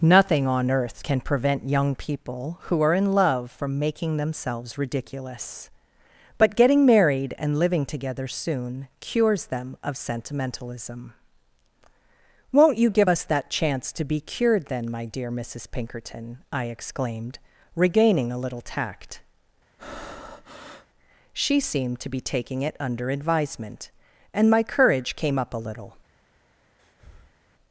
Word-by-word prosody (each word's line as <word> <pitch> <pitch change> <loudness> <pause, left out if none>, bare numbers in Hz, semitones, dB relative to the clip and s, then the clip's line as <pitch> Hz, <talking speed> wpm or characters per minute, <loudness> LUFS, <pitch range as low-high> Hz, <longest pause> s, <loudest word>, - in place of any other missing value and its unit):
Nothing 170 -5 +7
on 130 0 +1
earth 130 -3 -2
can 140 -4 0
prevent 140 +1 -1
young 140 -1 +1
people 145 +3 -7
who 170 -3 -1
are 155 +2 +5
in 195 +1 +2
love 135 -11 +3
from 140 +1 -4
making 155 +1 -2
themselves 135 -5 -5
ridiculous. 130 -2 -6 0.7
But 220 -1 +5
getting 270 +5 +7
married 150 - +5
and 150 -1 -1
living 175 -2 +2
together 130 -2 -6
soon 130 -2 -5
cures 220 -6 +1
them 130 0 -7
of 145 -2 -5
sentimentalism." 120 -2 -7 1.4
"Won't 290 -3 +7
you 235 0 +5
give 205 -2 +5
us 175 -2 +3
that 145 -3 -1
chance 140 -5 -1
to 160 - -3
be 150 +1 -2
cured 220 - +1
then, 120 -4 -5
my 115 0 -6
dear 120 +1 -7
Missus 120 0 -8
Pinkerton?" 115 0 -10
I 130 -4 -2
exclaimed, 120 0 -7 0.3
regaining 180 - +4
a 125 - -5
little 125 -1 -6
tact. - - -8 2.1
She 285 0 +2
seemed 130 - -2
to 135 - -7
be 130 -1 -4
taking 130 0 -4
it 150 +3 -3
under 125 -2 -4
advisement, 140 -5 -3 0.4
and 220 +2 +5
my 225 0 +6
courage 215 - +3
came 145 -4 -1
up 125 -1 -4
a 115 -1 -6
little. 110 0 -11
140 Hz, 130 wpm, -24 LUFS, 125-165 Hz, 2.1 s, Nothing